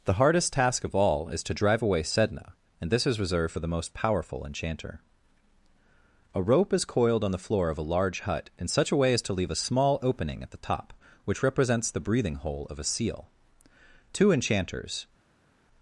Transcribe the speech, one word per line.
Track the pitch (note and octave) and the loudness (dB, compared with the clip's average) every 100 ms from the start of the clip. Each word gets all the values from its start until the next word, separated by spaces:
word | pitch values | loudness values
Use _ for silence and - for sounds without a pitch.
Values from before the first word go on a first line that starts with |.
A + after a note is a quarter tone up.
The | - | 0
hardest | F#2+ C#3 E3+ E3+ | 4 4 4 0
task | C#3 B2+ - | 2 0 0
of | - | -2
all | G2 G2 D2 E2 | 2 2 2 -2
is | E2 | -6
to | - | -4
drive | G2 G2+ A#2 | 0 2 2
away | A2+ F2 | 2 0
Sedna, | D#2 - A2 - - - _ _ | 0 0 0 -2 -14 -20 _ _
and | E2+ | -2
this | A#2+ | 0
is | C#3+ G#2+ | 0 0
reserved | F#2 F2 E2 | 0 0 0
for | F2 | -2
the | E2 | -4
most | E2+ - | -4 -6
powerful | - A2 G2+ - - C#2+ | -4 0 0 -2 -10 -10
enchanter. | C#2+ E2 D#2+ - - _ _ _ _ _ _ _ _ _ _ _ _ _ | -8 -6 -8 -10 -14 _ _ _ _ _ _ _ _ _ _ _ _ _
A | - | -4
rope | F#2 C#3+ G3 | 2 2 4
is | F#3 - | 0 0
coiled | - A#2 A2+ | 2 2 2
on | G2+ | 0
the | F2+ | -2
floor | - G#2+ E2 | -2 0 0
of | D2+ | -2
a | D#2 | 0
large | F2 F#2+ F2+ | 0 0 -2
hut | - D2+ - - | -4 -4 -6 -10
in | F2 | -2
such | - - | 0 2
a | D3+ | 2
way | C3 | 4
as | A#2 | 2
to | - | 0
leave | F#2+ F2+ | -2 -2
a | - - | -2 -2
small | B2+ C#3 C#3+ | 2 2 2
opening | B2+ B2+ D#2 A#1+ | 0 -2 -4 -6
at | B1+ | -12
the | - | -14
top, | - F#2+ - - - - - | -4 -4 -4 -20 -20 -12 -4
which | G2 | 0
represents | C3 - B2+ A#2 - | 0 2 2 2 0
the | F#2+ | -4
breathing | E2 A#2+ G2+ C#2+ | 0 0 0 -4
hole | D2+ C#2+ C#2+ | -6 -6 -8
of | D2 | -6
a | |
seal. | D2 - - - - _ _ _ _ _ - - _ | -6 -2 -4 -4 -16 _ _ _ _ _ -20 -20 _
Two | - G3+ | 4 4
enchanters | D3+ - G2+ F2 C2 - - - _ _ _ _ _ _ _ | 4 2 0 0 -6 -8 -10 -12 _ _ _ _ _ _ _